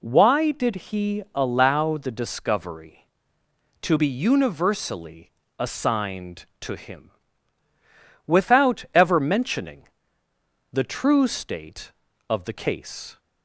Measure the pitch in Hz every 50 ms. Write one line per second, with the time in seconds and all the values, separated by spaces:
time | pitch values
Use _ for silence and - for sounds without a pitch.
0 | - 117 120 156 196 233 269 302 320 302 302 - 247 240 196 - - - 214 208
1 | 208 208 202 208 - _ - 135 135 127 120 127 131 131 139 151 156 160 156 151
2 | 131 135 113 110 120 - - - - 117 107 98 85 87 80 80 80 80 - _
3 | _ _ _ _ _ _ _ _ _ _ _ _ _ _ _ _ - - 165 147
4 | 151 143 127 127 156 226 269 277 277 240 170 131 170 196 214 - - - 110 87
5 | 82 80 80 82 85 _ _ _ _ _ _ - 120 120 - - - 139 113 107
6 | 104 98 95 92 90 90 87 - - _ _ _ - - 104 - - - 92 76
7 | 73 95 _ _ _ _ _ _ _ _ _ _ _ _ _ _ _ _ _ _
8 | - - _ _ _ - 160 185 190 - 240 269 285 262 214 - - - - 165
9 | 185 160 185 160 139 147 185 233 247 - - - 95 78 71 - _ _ _ _
10 | _ _ _ _ _ _ _ _ _ _ _ _ _ _ - 131 127 - - -
11 | - 277 294 285 269 240 - - - - 95 82 78 78 - - - - _ _
12 | _ _ _ _ _ _ 113 101 85 - 110 - - 156 98 71 - - - -
13 | - - - _ _ _ _ _